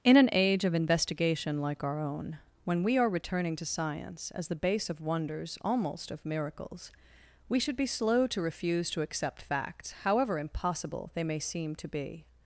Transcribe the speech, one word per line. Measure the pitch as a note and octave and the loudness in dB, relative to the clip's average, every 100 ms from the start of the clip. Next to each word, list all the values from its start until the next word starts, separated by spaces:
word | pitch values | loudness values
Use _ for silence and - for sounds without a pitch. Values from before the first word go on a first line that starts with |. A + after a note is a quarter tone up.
In | B3 C4+ | 10 10
an | C4 | 10
age | F#3 F#3+ G3 | 6 4 4
of | F#3 | 2
investigation | E3 D#3+ E3 - D#3 E3 D#3+ D#3 D3 | 2 4 2 2 0 2 2 -2 -2
like | C#3+ D3 | -2 -2
our | C#3+ D3+ | -4 -2
own, | D3+ D3+ - D#3 - _ | -4 -4 -8 -10 -16 _
when | - F3 | -2 0
we | G3 B3+ | 2 4
are | A#3+ | 2
returning | F3 - F3+ F3 D#3+ | 0 -2 -2 -2 -4
to | |
science | D#3+ - D#3+ D3 - E3 - | -4 -4 -4 -4 -10 -12 -8
as | - E3 | -8 -6
the | |
base | D#3+ F#3 G#3 - | -2 0 0 -4
of | D#3 | -6
wonders | D#3 E3 D#3 D#3 E3 - | -2 -2 -2 -6 -8 -6
almost | G3 B3 E3 - - | -2 0 -2 -4 -10
of | - | -8
miracles | D#3 D#3 D3+ - - F3+ - - - - - - - | -4 -4 -4 -8 -12 -12 -16 -20 -20 -20 -20 -20 -2
we | B3+ | 0
should | - | 0
be | B3+ | -2
slow | C4+ - A3 A#3+ B3+ | -2 0 2 4 2
to | G#3 | 0
refuse | E3 - E3+ E3+ F3 | -4 -2 0 0 0
to | - | -4
accept | D3+ - C#3+ - | -4 -4 -4 -6
facts, | - C#3+ D3+ - - - | -4 -4 -4 -10 -14 -6
however | G3 A3 C4 D#3+ | 0 2 2 -2
impossible | D3+ - F3+ E3 D#3 - - | -4 -4 -2 -2 -6 -8 -6
they | E3 | -4
may | D#3+ D#3 | -2 -2
seem | - E3+ D#3 | -4 -6 -6
to | D#3 - | -6 -6
be. | D3+ C3+ D#3+ - - | -6 -8 -12 -18 -20